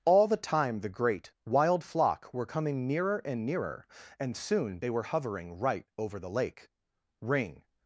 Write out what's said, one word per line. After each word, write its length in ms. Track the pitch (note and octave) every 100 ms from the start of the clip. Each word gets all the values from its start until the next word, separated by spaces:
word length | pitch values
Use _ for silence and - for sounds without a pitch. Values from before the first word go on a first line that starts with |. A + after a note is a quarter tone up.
All 240 | - F#3+ G#3+
the 80 |
time 440 | G#3+ - D#3 C3+ A2
the 100 | G#2
great, 420 | F#2+ A#2+ F#2+ - _
wild 380 | - C3 D#3+ F3+
flock 500 | - D#3+ C3 D2+ -
were 140 | B2
coming 420 | A#2 D#3 D#3 C3+ B2+
nearer 340 | D3+ F#3+ G#3
and 200 | - A#2+
nearer, 400 | A2 E3+ F2+ C2+ - - - -
and 200 | C3 A2
soon 420 | - G#3 A2+ F2
they 140 | B2
were 180 | A#2 G#2+
hovering 500 | D#3+ C3 G2 E2+ F2
right 280 | C3 G2+ - -
over 220 | A2 G2
the 100 | F2+
lake. 400 | A2 A2 - - _ _ _ _ _
Ring 460 | A2 C#3 G2+ C2 _ _